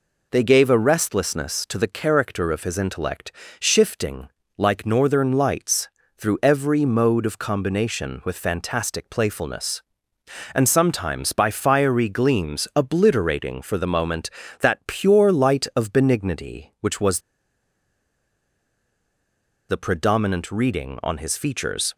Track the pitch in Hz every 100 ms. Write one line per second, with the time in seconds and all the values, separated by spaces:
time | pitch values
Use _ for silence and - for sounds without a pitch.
0 | _ _ _ 123 117 135 135 120 117 165
1 | - 101 87 85 69 - - 95 113 -
2 | 156 151 131 - 85 78 92 90 95 -
3 | 71 69 - - - - - - 214 -
4 | 78 67 67 _ _ - 101 101 110 113
5 | 139 139 135 131 135 82 - - - _
6 | _ _ 107 101 135 147 139 151 143 113
7 | 117 117 110 - - 101 95 98 113 -
8 | 67 64 92 - 92 87 - 123 - -
9 | _ - 107 - 78 60 - - _ _
10 | _ _ - - - 135 131 165 175 -
11 | 82 65 67 - 107 - 139 135 143 120
12 | 113 95 135 120 78 73 - 147 131 170
13 | 214 120 82 71 67 64 - 95 87 85
14 | 82 82 - - - - 127 - - -
15 | 190 208 208 170 131 139 - - 107 135
16 | 131 120 95 80 67 60 69 _ 107 -
17 | 101 90 _ _ _ _ _ _ _ _
18 | _ _ _ _ _ _ _ _ _ _
19 | _ _ _ _ _ _ _ 95 - 90
20 | 107 110 104 92 - 104 127 87 65 65
21 | - 80 78 - 147 127 62 50 -